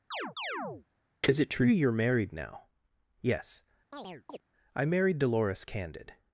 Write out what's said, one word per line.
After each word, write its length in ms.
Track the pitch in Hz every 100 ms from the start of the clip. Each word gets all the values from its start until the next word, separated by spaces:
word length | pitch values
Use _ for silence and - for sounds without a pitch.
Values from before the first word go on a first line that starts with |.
| _ - - - 659 427 311 180 - _ _ _ -
"Is 120 | 139
it 100 | 135
true 200 | - 247
you're 220 | 214 135
married 420 | 113 117 127 95
now?" 320 | 80 57 - _ _ _ _ _ _
"Yes. 400 | 123 92 - - _ _ _ 285 202 165 - 285 _ _ _
I 100 | -
married 360 | 147 180 190 156
Dolores 420 | 131 113 104 92
Candid. 520 | - 107 85 73 - - _